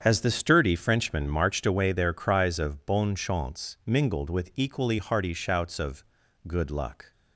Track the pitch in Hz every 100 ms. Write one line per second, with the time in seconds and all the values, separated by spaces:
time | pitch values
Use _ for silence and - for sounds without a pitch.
0 | 113 110 123 - - 170 110 85 - 113
1 | - 76 71 76 92 - 107 95 95 92
2 | 87 80 - 98 92 85 76 71 - 101
3 | 104 95 - 90 65 - - - - 127
4 | 143 80 71 90 85 - 135 - 127 110
5 | - 110 92 82 - 90 85 - 73 67
6 | _ _ _ _ 85 85 73 71 62 -
7 | - _ _